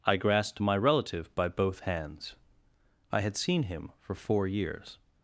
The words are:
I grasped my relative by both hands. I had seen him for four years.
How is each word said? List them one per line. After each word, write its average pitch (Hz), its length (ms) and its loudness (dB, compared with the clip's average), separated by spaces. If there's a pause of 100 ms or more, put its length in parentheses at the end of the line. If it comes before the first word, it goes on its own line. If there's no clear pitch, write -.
I 98 140 4
grasped 104 440 2
my 101 180 4
relative 113 580 0
by 90 140 0
both 95 300 0
hands. 78 560 -6 (760)
I 104 80 0
had 101 160 -2
seen 175 280 0
him 80 360 -8
for - 140 -8
four 101 340 0
years. 95 500 -4 (260)